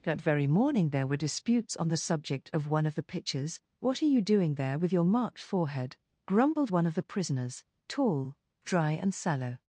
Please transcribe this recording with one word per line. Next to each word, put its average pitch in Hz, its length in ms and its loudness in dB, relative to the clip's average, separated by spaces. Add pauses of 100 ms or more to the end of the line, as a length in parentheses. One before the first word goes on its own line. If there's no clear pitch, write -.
That 156 160 -2
very 147 280 2
morning 196 420 2
there 135 160 0
were 139 120 -2
disputes 214 600 -2
on 165 120 -2
the 165 80 0
subject 151 560 -4
of 147 140 -2
one 151 200 2
of 151 80 -4
the - 80 -4
pictures. - 560 -6 (220)
"What 254 200 -2
are 320 60 2
you 269 140 4
doing 185 340 2
there 135 240 -2
with 175 140 0
your 170 120 4
marked 220 360 0
forehead?" 143 560 -4 (280)
grumbled 262 460 2
one 175 180 2
of 160 100 -2
the 185 60 0
prisoners, 131 640 -4 (240)
tall, 143 480 -2 (280)
dry, 160 280 0
and 185 220 -2
sallow. 127 440 -4 (220)